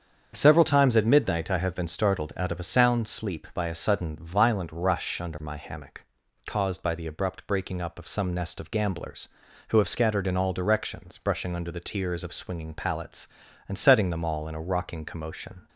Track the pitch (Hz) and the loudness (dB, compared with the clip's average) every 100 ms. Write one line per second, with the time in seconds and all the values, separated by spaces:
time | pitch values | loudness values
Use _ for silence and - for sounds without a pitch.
0 | _ _ _ - 143 151 160 143 139 110 | _ _ _ 6 6 8 6 6 6 4
1 | 104 147 113 85 82 90 92 85 87 - | 6 4 4 -2 0 0 0 -2 -4 0
2 | 104 92 76 - 90 87 90 127 123 120 | 2 2 -4 -4 -4 -2 0 2 4 2
3 | 110 - 110 82 - - 85 85 - 101 | 0 -2 -2 -6 -8 -4 -4 0 0 2
4 | 85 76 82 95 117 104 85 82 92 90 | 0 -6 -4 2 2 2 -4 -2 0 0
5 | - - 87 78 76 76 - 80 - - | -2 -6 -6 -6 -8 -8 -10 -12 -12 -20
6 | _ _ _ _ - 107 98 90 85 85 | _ _ _ _ -6 -2 0 0 -2 -2
7 | 80 78 95 - - 98 - 90 87 - | -6 -2 -4 -4 -2 -2 -2 -4 -4 -6
8 | - - 92 90 85 - - 107 104 87 | -4 -2 0 0 -2 -6 -4 0 0 -2
9 | 80 - - _ _ - - 110 98 - | -6 -8 -10 _ _ -20 2 2 2 2
10 | 113 101 92 92 95 92 90 107 - 95 | 2 2 0 0 0 0 2 2 0 -10
11 | 87 - - 92 90 87 85 82 - 101 | -14 -4 -2 -2 -2 -4 -4 -4 -4 -2
12 | 92 87 85 - - 85 80 80 90 80 | -2 -2 -2 -4 -4 -6 -6 -4 -4 -4
13 | 78 - - - - - - 101 - 120 | -4 -8 -8 -14 -20 -20 -6 2 4 6
14 | 92 82 82 78 78 78 85 90 - 80 | 4 0 -2 -2 -4 -6 -2 -2 -2 -10
15 | 78 82 80 - - 90 - | -8 -8 -8 -8 -12 -14 -20